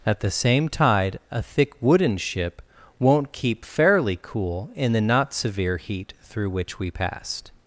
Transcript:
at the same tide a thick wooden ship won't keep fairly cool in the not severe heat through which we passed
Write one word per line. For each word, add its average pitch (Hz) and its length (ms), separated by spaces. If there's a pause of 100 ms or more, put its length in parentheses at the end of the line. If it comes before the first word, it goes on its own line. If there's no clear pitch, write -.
at 107 160
the 101 100
same 131 360
tide 101 520 (120)
a 120 100
thick - 400
wooden 135 360
ship - 440 (380)
won't 139 320
keep - 340
fairly 151 580
cool 95 540
in 127 160
the 113 80
not 120 340
severe 98 420
heat 92 380 (100)
through 101 260
which 92 280
we 90 120
passed - 640 (140)